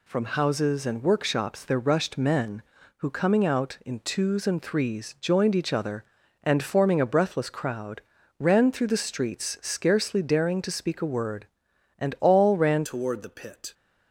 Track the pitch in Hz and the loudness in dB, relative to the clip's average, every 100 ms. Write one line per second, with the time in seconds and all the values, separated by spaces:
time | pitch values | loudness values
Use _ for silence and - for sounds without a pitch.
0 | _ 123 117 151 147 143 147 143 131 117 | _ -6 -4 0 0 2 0 0 -4 -2
1 | 139 208 - 120 101 - - 131 120 156 | 0 0 0 -2 -4 -8 -4 -2 2 0
2 | - - 135 151 113 104 _ _ - _ | -2 -2 0 0 -2 -8 _ _ -20 _
3 | 147 - 185 214 185 135 135 - - 120 | -8 -2 2 2 2 0 -2 -8 -10 -8
4 | - - 190 202 202 175 - 156 127 107 | -6 -2 0 0 -2 -2 -2 -2 -2 -4
5 | - - - 180 214 190 165 120 104 107 | -10 -10 0 4 4 2 0 -2 -4 -8
6 | _ _ _ _ 151 143 143 196 190 170 | _ _ _ _ 0 0 2 2 4 2
7 | 123 151 185 - - - 139 113 104 107 | 2 2 2 -2 -8 -6 -6 -6 -10 -14
8 | _ _ _ _ 147 202 254 - 233 220 | _ _ _ _ 4 6 4 2 -2 -2
9 | - - 123 104 - - - - 165 208 | -4 -4 -4 -4 -8 -8 -8 -2 2 2
10 | - 202 147 151 170 185 185 - - 160 | 0 -4 2 2 2 -2 -4 -6 -6 -4
11 | 160 123 113 104 - _ _ _ _ _ | -4 -2 -4 -6 -12 _ _ _ _ _
12 | 139 - 175 190 202 190 156 151 156 123 | -6 2 6 6 6 4 4 2 0 -4
13 | 127 117 104 - 110 - - _ _ _ | -2 -4 -8 -16 -18 -16 -18 _ _ _
14 | _ | _